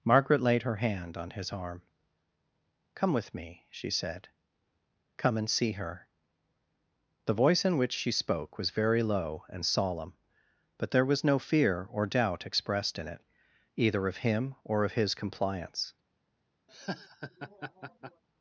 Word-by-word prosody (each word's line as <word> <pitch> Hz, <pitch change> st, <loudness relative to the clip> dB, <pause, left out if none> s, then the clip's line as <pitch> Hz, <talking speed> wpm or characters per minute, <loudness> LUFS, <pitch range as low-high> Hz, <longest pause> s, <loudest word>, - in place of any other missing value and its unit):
Margaret 135 Hz, +4 st, +6 dB
laid 120 Hz, -1 st, +4 dB
her 120 Hz, -3 st, -2 dB
hand 100 Hz, -7 st, -3 dB
on 85 Hz, +2 st, -8 dB
his 95 Hz, -4 st, -6 dB
arm. 90 Hz, -2 st, -8 dB, 1.1 s
"Come -, -, +1 dB
with -, -, -1 dB
me," 85 Hz, +1 st, -12 dB
she -, -, -8 dB
said. -, -, -3 dB, 0.9 s
"Come 125 Hz, -3 st, +2 dB
and 110 Hz, 0 st, -2 dB
see 115 Hz, -2 st, +2 dB
her!" 90 Hz, -2 st, -9 dB, 1.2 s
The 110 Hz, +2 st, +1 dB
voice 175 Hz, +7 st, +6 dB
in 180 Hz, -3 st, +4 dB
which 125 Hz, -2 st, +2 dB
she -, -, -1 dB
spoke -, -, -1 dB
was 90 Hz, -, 0 dB
very 115 Hz, +2 st, +2 dB
low 90 Hz, -8 st, -2 dB
and -, -, -5 dB
solemn; 90 Hz, -5 st, 0 dB, 0.6 s
but -, -, -5 dB
there 130 Hz, 0 st, +5 dB
was 140 Hz, 0 st, +2 dB
no 140 Hz, -2 st, +5 dB
fear 130 Hz, -, +2 dB
or 105 Hz, 0 st, 0 dB
doubt 105 Hz, -6 st, 0 dB
expressed 100 Hz, -1 st, 0 dB
in -, -, -7 dB
it, -, -, -11 dB, 0.5 s
either 105 Hz, -4 st, +2 dB
of 95 Hz, -, -5 dB
him 125 Hz, +3 st, 0 dB
or 105 Hz, -1 st, +1 dB
of -, -, -3 dB
his 110 Hz, -5 st, +2 dB
compliance. 95 Hz, -4 st, -4 dB
105 Hz, 145 wpm, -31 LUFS, 95-125 Hz, 1.2 s, Margaret